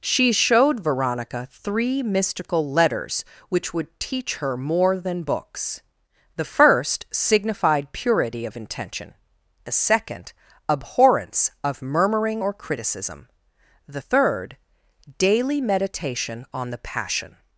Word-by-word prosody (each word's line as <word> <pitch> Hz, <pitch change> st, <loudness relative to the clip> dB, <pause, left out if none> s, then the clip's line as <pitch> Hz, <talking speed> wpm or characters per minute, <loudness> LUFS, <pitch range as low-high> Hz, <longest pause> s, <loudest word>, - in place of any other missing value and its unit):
She 255 Hz, -2 st, +4 dB
showed 235 Hz, +6 st, +5 dB
Veronica 125 Hz, -, -2 dB
three 230 Hz, -, -2 dB
mystical 190 Hz, -, -1 dB
letters 165 Hz, +3 st, +1 dB, 0.3 s
which 180 Hz, -1 st, -2 dB
would 165 Hz, -1 st, -6 dB
teach 255 Hz, -1 st, -4 dB
her 135 Hz, -4 st, -3 dB
more 180 Hz, +8 st, +1 dB
than 180 Hz, -1 st, -4 dB
books. 150 Hz, -, -4 dB, 0.6 s
The -, -, -2 dB
first -, -, +5 dB
signified 200 Hz, -10 st, +2 dB
purity 120 Hz, -, -1 dB
of 120 Hz, -, -9 dB
intention; 110 Hz, -3 st, -9 dB, 0.5 s
the -, -, -12 dB
second, -, -, +1 dB, 0.3 s
abhorrence 155 Hz, -, +3 dB
of 140 Hz, -2 st, -3 dB
murmuring 215 Hz, +10 st, +1 dB
or 200 Hz, +1 st, -1 dB
criticism; 150 Hz, -, -5 dB, 0.6 s
the -, -, -8 dB
third, -, -, 0 dB, 0.6 s
daily 245 Hz, +9 st, +2 dB
meditation 150 Hz, -, -2 dB
on 125 Hz, -2 st, -6 dB
the 120 Hz, -, -7 dB
Passion. -, -, -4 dB
180 Hz, 115 wpm, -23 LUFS, 135-220 Hz, 0.6 s, showed